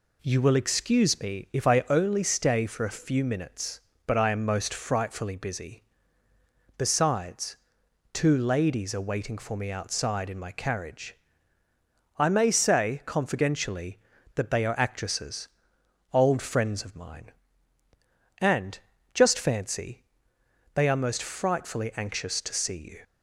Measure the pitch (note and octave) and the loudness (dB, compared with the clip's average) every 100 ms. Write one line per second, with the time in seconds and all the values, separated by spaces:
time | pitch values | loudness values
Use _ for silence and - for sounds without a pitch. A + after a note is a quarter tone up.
0 | _ _ C#3 B2+ C3+ C3 B2+ - - A#3+ | _ _ 0 4 6 4 2 -4 2 4
1 | G3+ - G#2 G2 - C3+ C3 B2 - D3 | 4 2 -4 -8 -4 0 4 4 4 2
2 | G3 G3+ G3 - D3 A#2 A2+ - A2 - | 2 0 0 0 2 2 -2 -4 -6 -6
3 | - C3 C3 G2+ F2 - - - _ _ | -2 0 0 -4 -6 -10 -10 -10 _ _
4 | - A2+ A2 G#2+ A2 G#2 - - - A#2+ | -2 2 2 2 2 0 -2 -8 -2 0
5 | A2+ - G#2 F#2+ G2 F2 F2 - _ _ | 0 -4 -6 -6 -8 -8 -12 -16 _ _
6 | _ _ _ _ _ _ _ - B2+ - | _ _ _ _ _ _ _ -4 -2 2
7 | D#3+ A2+ F2 - - - _ _ _ _ | 2 2 -6 -10 -12 -12 _ _ _ _
8 | _ - D#3+ C#3 A#2+ C3 D#3+ B2+ F#2+ G2+ | _ 2 4 4 4 2 2 0 -4 -6
9 | G2 G#2 - G#2+ - G#2 G2+ F#2+ F#2 - | -4 -4 -4 -10 -8 -6 -4 -6 -6 -2
10 | A#2+ G#2 F#2+ F#2+ F2+ - C#3 A2+ E2 - | -2 -2 -4 -8 -10 -6 -4 -4 -6 -12
11 | - - _ _ _ _ _ _ _ _ | -16 -16 _ _ _ _ _ _ _ _
12 | _ - D3+ G3+ A#3 - - D3+ G#2+ C#3+ | _ 0 2 4 4 4 4 4 2 -4
13 | - D#3 C3 C3+ D3 D3 - F2+ F2 - | -4 -2 -2 0 0 0 -4 -6 -8 -12
14 | _ _ _ - A#2+ A#2 A2 A#2+ B2 - | _ _ _ -4 0 0 0 0 -2 -2
15 | G#2 - D2 - - _ _ _ _ _ | -6 -6 -8 -12 -14 _ _ _ _ _
16 | _ C3 C3+ C3+ - C3+ A2 G#2 G2 F#2 | _ 4 4 2 0 0 0 -4 -8 -14
17 | E2+ D#2 - _ _ _ _ _ _ _ | -16 -16 -18 _ _ _ _ _ _ _
18 | _ _ _ _ F#3+ D3 F#2+ - _ _ | _ _ _ _ 2 2 -2 -12 _ _
19 | _ - B3 - - A2 G2 - F#2 A#2+ | _ 4 4 6 0 0 -4 -8 -8 -14
20 | _ _ _ _ _ _ _ - C#3+ C3+ | _ _ _ _ _ _ _ 0 2 2
21 | B2 A#2 - - F#3 F3 - A#2 A2+ - | 0 -2 -8 -4 -2 -2 -4 -6 -4 -4
22 | G#2 - F#2+ - - - - F2+ D#2 - | -6 -6 -4 -6 -4 -4 -4 -6 -12 -18
23 | - _ | -20 _